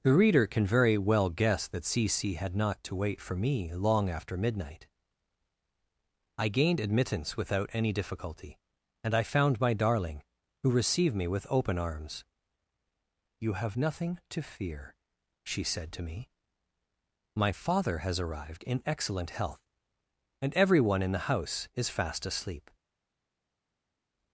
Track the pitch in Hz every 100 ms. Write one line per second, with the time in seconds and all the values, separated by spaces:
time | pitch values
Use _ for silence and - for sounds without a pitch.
0 | 135 143 220 160 107 117 98 120 120 107
1 | 98 110 92 80 110 95 - 104 - 123
2 | 107 - 101 80 95 95 107 95 - 95
3 | 104 95 - 92 120 135 85 87 107 110
4 | 98 82 - 92 113 107 76 80 - _
5 | _ _ _ _ _ _ _ _ _ _
6 | _ _ _ - 110 113 165 170 104 110
7 | - 92 76 - 101 98 101 113 113 101
8 | 92 92 85 82 78 - _ _ _ _
9 | 113 113 107 143 143 110 123 107 110 117
10 | 85 76 _ _ _ _ 135 123 - -
11 | 175 104 87 98 - 135 117 90 85 78
12 | 76 - - _ _ _ _ _ _ _
13 | _ _ _ _ 110 95 113 107 156 -
14 | 170 175 _ - - - 92 73 71 _
15 | _ _ _ _ - - 82 - 82 -
16 | 82 87 - _ _ _ _ _ _ _
17 | _ _ _ - 104 - - 190 170 80
18 | 92 87 85 78 76 82 - 127 - 156
19 | - 92 85 - 95 - _ _ _ _
20 | _ _ _ _ 135 180 196 175 110 95
21 | 92 95 - 117 78 - - - 120 -
22 | 85 - - - - 76 - _ _ _
23 | _ _ _ _ _ _ _ _ _ _
24 | _ _ _